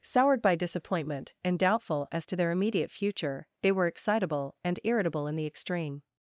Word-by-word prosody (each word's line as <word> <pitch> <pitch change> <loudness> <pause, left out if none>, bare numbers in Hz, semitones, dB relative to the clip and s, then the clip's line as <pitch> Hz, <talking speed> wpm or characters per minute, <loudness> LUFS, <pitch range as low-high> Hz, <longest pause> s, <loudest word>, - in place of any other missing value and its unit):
Soured 265 0 +5
by 195 -5 +5
disappointment, 165 -4 -3
and 180 -1 +1
doubtful 185 -7 +2
as 165 -1 -2
to - - -3
their 175 -2 +2
immediate 195 +4 +1
future 160 -8 -3
they 195 0 +5
were 185 -2 +3
excitable 170 -7 0
and 175 0 -1
irritable 170 -10 +1
in 150 - -3
the 155 -1 -2
extreme. 150 -2 -4
175 Hz, 175 wpm, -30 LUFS, 155-195 Hz, -, Soured